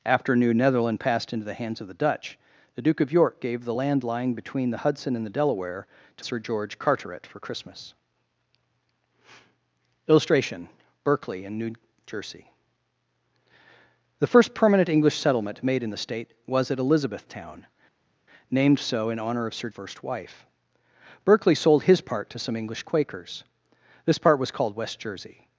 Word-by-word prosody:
After 130 Hz, 0 st, +2 dB
New 120 Hz, -1 st, +4 dB
Netherland 115 Hz, -3 st, +2 dB
passed 115 Hz, -, -1 dB
into 110 Hz, -3 st, -5 dB
the 105 Hz, -, -7 dB
hands 115 Hz, 0 st, -7 dB
of 110 Hz, -, -12 dB
the 95 Hz, -, -15 dB
Dutch, 85 Hz, -, -2 dB, 0.4 s
the -, -, -9 dB
Duke 155 Hz, +1 st, +2 dB
of 145 Hz, -3 st, 0 dB
York 170 Hz, 0 st, +4 dB
gave 120 Hz, -1 st, -5 dB
the 120 Hz, -, -3 dB
land 135 Hz, +3 st, 0 dB
lying 120 Hz, +1 st, -2 dB
between 125 Hz, +3 st, -4 dB
the 115 Hz, -, -5 dB
Hudson 140 Hz, -2 st, -2 dB
and 115 Hz, -2 st, -4 dB
the 105 Hz, -, -12 dB
Delaware 95 Hz, -12 st, -2 dB, 0.3 s
to -, -, -12 dB
Sir 120 Hz, -, -5 dB
George 110 Hz, -2 st, -6 dB
Carteret -, -, -2 dB
for -, -, -18 dB
Christmas. -, -, -11 dB, 2.1 s
Illustration: 135 Hz, -, +3 dB, 0.4 s
BERKELEY 145 Hz, -9 st, -1 dB
IN 105 Hz, +2 st, -9 dB
NEW 115 Hz, 0 st, -6 dB, 0.3 s
JERSEY. -, -, -11 dB, 1.7 s
The -, -, +3 dB
first 240 Hz, -2 st, +7 dB
permanent 200 Hz, -5 st, +5 dB
English 155 Hz, -2 st, +4 dB
settlement 120 Hz, -9 st, -1 dB
made 130 Hz, -1 st, +1 dB
in 115 Hz, -, -4 dB
the 100 Hz, -, -9 dB
State 115 Hz, +1 st, -7 dB
was 130 Hz, +1 st, 0 dB
at 135 Hz, -, -2 dB
Elizabethtown, 135 Hz, +1 st, -2 dB, 0.8 s
named 140 Hz, +1 st, +5 dB
so 115 Hz, -3 st, -2 dB
in 115 Hz, 0 st, -3 dB
honor 115 Hz, +1 st, -3 dB
of 110 Hz, -, -8 dB
Sir 120 Hz, -, -6 dB
First 100 Hz, -2 st, -14 dB
wife. -, -, -9 dB, 0.8 s
Berkeley 205 Hz, -5 st, +6 dB
sold 150 Hz, -1 st, +4 dB
his 185 Hz, -3 st, +7 dB
part 105 Hz, -, -6 dB
to 120 Hz, -, -12 dB
some 115 Hz, 0 st, -4 dB
English 115 Hz, +1 st, -7 dB
Quakers. 130 Hz, -, -4 dB, 0.6 s
This 160 Hz, -3 st, +3 dB
part 155 Hz, -5 st, +5 dB
was 130 Hz, -, -2 dB
called 105 Hz, -, -3 dB
West 115 Hz, -1 st, -7 dB
Jersey. -, -, -12 dB
120 Hz, 160 wpm, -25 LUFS, 115-145 Hz, 2.1 s, first